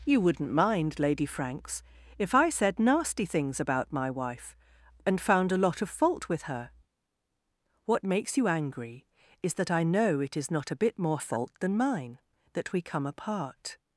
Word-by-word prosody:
"You 285 -3 +6
wouldn't 170 -7 +1
mind, 165 -3 +2
Lady 145 0 +2
Franks, 130 - -6 0.3
if 200 -4 -2
I 280 +6 +8
said 210 -8 +1
nasty 260 -1 +3
things 145 -6 -2
about 130 +2 -1
my 130 -2 -1
wife 125 - -7 0.5
and 190 -1 +3
found 185 0 +4
a 185 - +3
lot 185 -1 +2
of 210 - -2
fault 325 - +1
with 165 -3 -2
her. 120 -4 -7 1.1
What 230 -1 +2
makes 195 +8 -1
you 255 -5 +4
angry 135 -6 -3 0.4
is 180 -3 -1
that 190 -2 -1
I 165 -1 +3
know 175 -1 +3
it 140 +3 -4
is 145 0 -4
not 150 -4 -2
a - - -2
bit 225 -1 0
more 155 -3 0
fault 120 -1 -4
than 190 +3 0
mine, 170 - -1 0.3
that 170 - -5
we 185 -2 0
come 155 -4 -4
apart. 215 - -7
170 Hz, 180 wpm, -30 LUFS, 140-205 Hz, 1.1 s, I